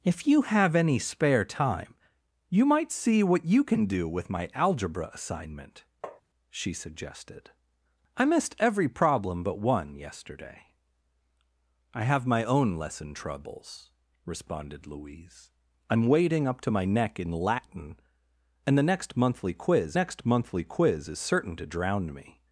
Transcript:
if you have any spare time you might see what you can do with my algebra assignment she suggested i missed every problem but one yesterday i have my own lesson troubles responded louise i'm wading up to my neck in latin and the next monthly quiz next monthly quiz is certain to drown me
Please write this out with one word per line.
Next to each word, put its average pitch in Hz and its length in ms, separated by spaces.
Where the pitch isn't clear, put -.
if - 220
you 294 160
have 196 340
any 160 220
spare 135 480
time 104 480
you 208 160
might 302 260
see 220 300
what 185 240
you 220 180
can 226 220
do 92 240
with 85 220
my 87 240
algebra 101 580
assignment 80 720
she - 220
suggested - 800
i 247 80
missed 302 340
every 202 300
problem 98 560
but 98 160
one 98 340
yesterday - 800
i 110 120
have 131 220
my 117 200
own 120 320
lesson 76 360
troubles - 760
responded 76 640
louise 73 640
i'm 113 180
wading 156 400
up 127 140
to 120 100
my 95 140
neck 107 340
in 85 100
latin 85 680
and 139 120
the 147 120
next - 280
monthly 120 340
quiz 110 460
next - 300
monthly 117 360
quiz 82 480
is 76 100
certain - 380
to - 100
drown 87 460
me - 260